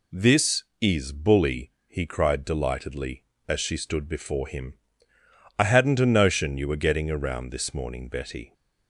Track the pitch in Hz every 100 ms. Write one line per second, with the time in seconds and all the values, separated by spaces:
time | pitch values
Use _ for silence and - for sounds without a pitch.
0 | _ 90 113 147 - - _ _ 104 82
1 | 67 71 90 104 71 64 - _ _ -
2 | 85 - 76 71 69 78 67 65 - 69
3 | 65 65 _ _ - 78 - 80 - 78
4 | 73 80 - 71 65 71 64 - _ _
5 | _ _ _ _ - - 101 127 131 127
6 | 127 110 98 - 76 69 71 76 78 76
7 | 78 76 69 62 62 60 - - 62 62
8 | 62 62 - 69 - _ _ _